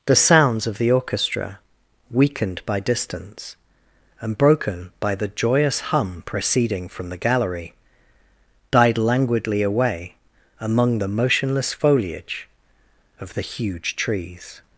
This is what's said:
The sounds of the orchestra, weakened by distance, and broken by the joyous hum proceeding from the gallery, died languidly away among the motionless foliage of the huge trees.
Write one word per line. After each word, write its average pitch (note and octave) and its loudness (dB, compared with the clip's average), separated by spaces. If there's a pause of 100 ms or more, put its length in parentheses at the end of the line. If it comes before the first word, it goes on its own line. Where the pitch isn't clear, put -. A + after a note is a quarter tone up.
The C3+ 6
sounds C3+ 4
of G#2+ -6
the A#2+ 4
orchestra, G2+ -2 (500)
weakened A#2 0
by G2+ -2
distance, G2 -6 (640)
and A2 -4
broken G#2 2 (100)
by G2+ 0
the G2+ -4
joyous C3+ 0
hum F#2 -2
proceeding G#2+ -2
from F2+ -10
the F2 -8
gallery, F#2 -2 (960)
died A#2+ 6
languidly A2+ 0
away G2+ -2 (460)
among A#2 2
the G2 -2
motionless C3 -2
foliage G2+ 0 (720)
of F#2 -12
the G#2 -4
huge F#2+ -6
trees. F2+ -6 (160)